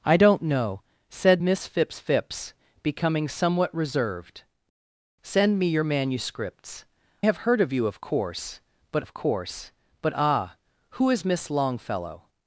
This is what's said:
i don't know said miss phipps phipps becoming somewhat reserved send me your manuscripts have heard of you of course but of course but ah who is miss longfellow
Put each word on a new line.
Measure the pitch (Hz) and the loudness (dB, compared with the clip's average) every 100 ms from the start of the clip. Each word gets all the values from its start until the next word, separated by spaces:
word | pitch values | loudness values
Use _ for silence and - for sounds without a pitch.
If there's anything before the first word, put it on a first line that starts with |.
i | - 170 | 4 6
don't | 208 202 | 8 6
know | 160 135 113 98 _ _ _ | 2 0 -2 -6 _ _ _
said | - 190 180 | 2 4 4
miss | 180 185 - | 4 0 -2
phipps | - 156 - | -2 -2 -4
phipps | - 135 - - - _ _ _ | 0 0 0 -14 -14 _ _ _
becoming | 151 139 165 160 151 | -6 -2 0 0 -2
somewhat | - 175 175 175 | -2 0 2 0
reserved | 165 156 139 113 90 85 - _ _ _ _ _ _ _ _ | -2 -2 0 -2 -4 -12 -20 _ _ _ _ _ _ _ _
send | - 196 202 202 | -2 2 2 2
me | 180 | 2
your | 156 | 0
manuscripts | 156 143 135 127 - - 98 _ - - - _ _ _ | 0 0 -2 -4 -6 -8 -10 _ -20 -20 -20 _ _ _
have | 214 185 | 0 0
heard | 233 240 | 0 2
of | 156 | 2
you | 131 110 | 2 0
of | - | -2
course | - 143 92 87 - - _ _ _ | -4 -2 -2 -8 -14 -16 _ _ _
but | 151 | -6
of | - | -6
course | - 151 104 90 - - _ _ _ | -6 -2 -2 -6 -12 -16 _ _ _
but | 156 - | -4 0
ah | 147 135 92 - _ _ _ | 0 0 -2 -12 _ _ _
who | - 262 | -2 0
is | 240 185 | 2 0
miss | 175 - | -2 -2
longfellow | 143 135 123 - 98 85 80 _ _ | -2 -2 -4 -6 -6 -6 -14 _ _